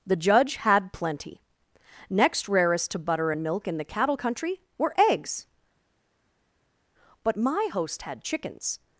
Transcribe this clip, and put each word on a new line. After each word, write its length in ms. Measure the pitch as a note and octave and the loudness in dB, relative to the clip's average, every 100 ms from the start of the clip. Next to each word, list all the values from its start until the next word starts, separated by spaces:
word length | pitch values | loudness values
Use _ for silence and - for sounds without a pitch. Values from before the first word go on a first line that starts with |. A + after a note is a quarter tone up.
The 100 | - | -2
Judge 400 | F#3 F3 G#3+ C#4 | 0 6 4 4
had 380 | - A3 G3+ F#3+ | 0 2 2 2
plenty. 480 | - E3 D3 - - _ _ _ _ _ - - | -6 -4 -4 -10 -16 _ _ _ _ _ -20 -4
Next 400 | G3 C#4 - - | 2 2 2 0
rarest 420 | G3 F3 F3 - | 4 4 2 -2
to 80 | F3 | -6
butter 320 | D#3+ D#3+ D#3+ | -2 0 0
and 140 | D#3 | 0
milk 240 | D#3 F#3+ G3 | -2 -4 -4
in 100 | D#3+ | -6
the 60 | |
cattle 320 | D3+ G#3 C4 C#4 | -6 -2 -2 0
country 460 | A#3+ A#3+ E4 F#4+ _ - | -4 -4 -6 -8 _ -4
were 160 | D4 - | -2 4
eggs. 480 | G#4+ D3+ - - - _ _ _ _ _ _ _ _ _ _ _ _ _ _ _ _ _ | 4 4 -4 -12 -14 _ _ _ _ _ _ _ _ _ _ _ _ _ _ _ _ _
But 140 | A3+ G#3 | -2 0
my 320 | A#3+ E4+ G#4+ | 0 0 -2
host 340 | G3+ D#3+ - | -2 -4 -8
had 200 | - B2 | -10 -10
chickens. 600 | - D#4 D#3 E2 - - _ | -6 -6 -6 -10 -10 -10 _